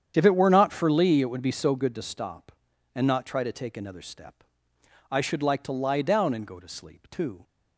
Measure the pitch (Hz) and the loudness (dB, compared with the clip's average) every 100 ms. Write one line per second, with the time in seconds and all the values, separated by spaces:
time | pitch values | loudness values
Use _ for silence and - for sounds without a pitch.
0 | _ 165 185 185 190 185 202 - 165 151 | _ 4 4 6 6 6 6 2 0 4
1 | 185 147 127 127 131 123 151 135 131 113 | 4 4 2 -2 -4 0 -2 0 -4 -4
2 | - - 101 82 - _ _ _ _ 131 | -12 -10 -10 -10 -20 _ _ _ _ -4
3 | 135 131 - 135 120 - 123 113 101 90 | -2 -2 -4 -6 -6 -8 -10 -10 -12 -14
4 | - - 76 _ _ _ _ _ _ _ | -18 -18 -20 _ _ _ _ _ _ _
5 | _ 139 143 151 143 139 - 131 131 143 | _ -4 -2 -2 0 -2 -4 -4 -2 -2
6 | 139 214 175 113 104 92 85 - 80 - | 0 2 0 -2 -8 -16 -16 -16 -18 -20
7 | _ - 156 87 - _ _ | _ -6 -6 -8 -20 _ _